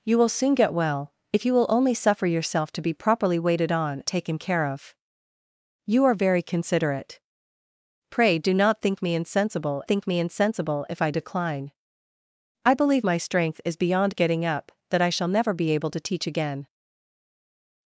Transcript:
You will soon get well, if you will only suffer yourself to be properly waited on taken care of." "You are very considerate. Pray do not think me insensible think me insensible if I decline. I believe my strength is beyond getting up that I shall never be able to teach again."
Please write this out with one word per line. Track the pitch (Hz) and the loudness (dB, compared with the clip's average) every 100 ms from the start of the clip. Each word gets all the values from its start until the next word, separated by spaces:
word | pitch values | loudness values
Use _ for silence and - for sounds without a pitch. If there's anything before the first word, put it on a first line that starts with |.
You | - 233 | 2 2
will | 233 | 2
soon | - 269 | 2 0
get | 262 220 | 4 2
well, | 170 160 143 147 _ _ | 2 0 -2 -6 _ _
if | 214 | -2
you | 247 | 2
will | 247 233 | 2 4
only | 226 262 | 2 2
suffer | 226 214 202 | 2 2 2
yourself | 180 165 160 165 156 | 0 0 -2 -2 -2
to | - | -4
be | 160 | -4
properly | 156 - 226 190 170 | -2 -2 0 0 0
waited | 170 170 165 | 0 0 0
on | 165 156 143 - | 0 -2 -4 -4
taken | 185 - 160 | -4 -4 -6
care | - 175 | -2 -2
of." | 147 139 - _ _ _ _ _ _ _ _ _ | -2 -6 -14 _ _ _ _ _ _ _ _ _
"You | - 233 | 0 2
are | 269 | 4
very | 196 190 180 | 4 2 2
considerate. | - 175 - 165 156 139 - - _ _ _ _ _ _ _ _ _ | 0 -4 0 0 0 -4 -8 -20 _ _ _ _ _ _ _ _ _
Pray | - 226 165 | 2 2 2
do | 190 | 2
not | 190 202 214 | 2 2 2
think | 202 196 | -2 -2
me | 175 | -2
insensible | 165 165 196 214 165 147 139 - | -2 -2 -2 -2 -2 -4 -6 -2
think | 202 - | -2 0
me | 175 | -2
insensible | 170 - 208 214 160 147 143 | -2 0 -2 0 -4 -4 -4
if | 170 | -4
I | 156 | -2
decline. | 147 - 185 170 143 139 _ _ _ _ _ _ _ _ _ | -2 -6 -6 -4 -6 -10 _ _ _ _ _ _ _ _ _
I | 240 | 0
believe | 262 294 277 | 2 2 2
my | 208 170 | 2 0
strength | - 185 165 - | 0 0 0 -2
is | - 160 | -6 -2
beyond | 175 185 196 - | 0 2 0 0
getting | 170 165 | 0 0
up | 170 147 - _ _ | -2 -4 -8 _ _
that | 180 | 0
I | 175 | 0
shall | - 175 | 0 0
never | 202 233 | 0 0
be | 170 160 | -2 0
able | 151 156 | 0 -2
to | 160 | -6
teach | - 175 170 | -6 -6 -4
again." | 151 151 139 135 _ _ _ _ _ _ _ _ _ _ _ _ | -4 -4 -6 -12 _ _ _ _ _ _ _ _ _ _ _ _